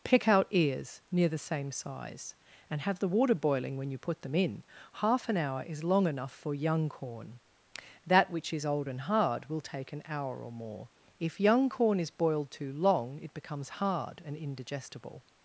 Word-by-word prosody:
Pick 250 -2 +5
out 195 -3 +7
ears 155 -9 +1
near 175 -1 +4
the 160 - -3
same 145 -3 -4
size, 60 - -8 0.3
and 150 -1 -3
have 190 +5 -2
the 195 - +1
water 230 +6 +4
boiling 140 -3 0
when 135 +1 -5
you 135 - -6
put 170 +4 -5
them 135 - -8
in; 180 +1 +1 0.3
half 240 +5 +1
an 225 - +1
hour 140 -6 -1
is 160 -2 -8
long 190 +2 +4
enough 135 -4 -4
for 145 +3 -5
young 160 +2 +1
corn; 120 -4 -11 0.7
that 185 +1 +7
which 165 -1 -4
is 155 -1 -3
old 145 -1 -1
and 130 0 -6
hard 205 - +1
will 155 0 -3
take 135 0 -9
an 150 0 -9
hour 145 -4 -5
or 120 - -11
more; 115 0 -11 0.3
if 165 +3 -4
young 230 +6 +6
corn 220 -7 +3
is 160 -3 -3
boiled 155 -4 0
too 140 -3 -8
long, 150 -5 +2
it 160 -3 -12
becomes 150 -1 -9
hard 190 -3 -2
and 145 0 -7
indigestible. 140 -2 -9
155 Hz, 195 wpm, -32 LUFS, 135-185 Hz, 0.7 s, out